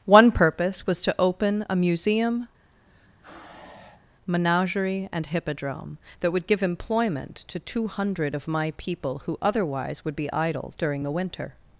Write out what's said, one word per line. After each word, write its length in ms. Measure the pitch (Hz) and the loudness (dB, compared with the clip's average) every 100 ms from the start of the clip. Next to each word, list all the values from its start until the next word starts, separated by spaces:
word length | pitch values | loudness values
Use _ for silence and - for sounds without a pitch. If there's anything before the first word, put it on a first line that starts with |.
One 260 | - 208 233 | 10 10 10
purpose 560 | - 165 - 180 196 - | 8 4 4 -2 -2 -2
was 120 | 175 | 0
to 140 | - - | 0 2
open 440 | 185 185 208 208 214 | 2 2 0 0 0
a 60 | |
Museum, 720 | 185 180 170 214 220 233 240 240 _ _ _ _ _ _ _ - - - - - - - - - _ - | 2 2 2 2 2 0 -2 -6 _ _ _ _ _ _ _ -20 -20 -20 -20 -20 -20 -20 -20 -20 _ -4
Menagerie 840 | 175 170 175 185 196 190 190 190 | 0 2 2 2 0 -2 -4 -4
and 140 | 170 | -6
Hippodrome 720 | 160 165 - 143 143 131 147 151 - - | -2 -4 -4 -6 -6 -8 -12 -16 -18 -4
that 140 | 175 | -2
would 140 | 175 175 | 0 0
give 140 | 202 | 0
employment 840 | 190 175 - 226 233 139 - - - | 2 -2 -2 0 0 -2 -8 -14 -12
to 140 | 170 | -12
two 260 | - 233 220 | -6 -4 -4
hundred 480 | - 202 180 147 | -2 -2 -2 -2
of 140 | 143 165 | -4 -4
my 240 | 156 156 - | -2 -2 -6
people 460 | - 175 139 139 - | -8 -4 -4 -6 -6
who 120 | 160 | -2
otherwise 640 | 202 214 165 135 139 147 | 0 0 -2 -4 -6 -6
would 120 | 160 147 | -6 -6
be 140 | 147 | -4
idle 420 | 156 165 139 - - | -2 -2 -4 -8 -4
during 280 | 156 143 | -2 -2
the 80 | 143 | -4
winter. 440 | 160 185 - - - - | -4 -6 -6 -10 -12 -20